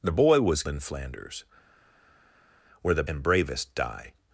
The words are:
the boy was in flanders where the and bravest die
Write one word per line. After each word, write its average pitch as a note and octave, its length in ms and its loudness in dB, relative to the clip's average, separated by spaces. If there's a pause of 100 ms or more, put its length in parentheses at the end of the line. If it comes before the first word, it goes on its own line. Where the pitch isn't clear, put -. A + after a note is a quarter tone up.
the F#2 80 0
boy C#3+ 300 6
was E2+ 260 2
in D2 100 -6
flanders C2+ 680 -12 (1300)
where F2 140 2
the D2+ 120 0
and D2+ 160 -6
bravest E2+ 540 0
die A#1 380 -6 (200)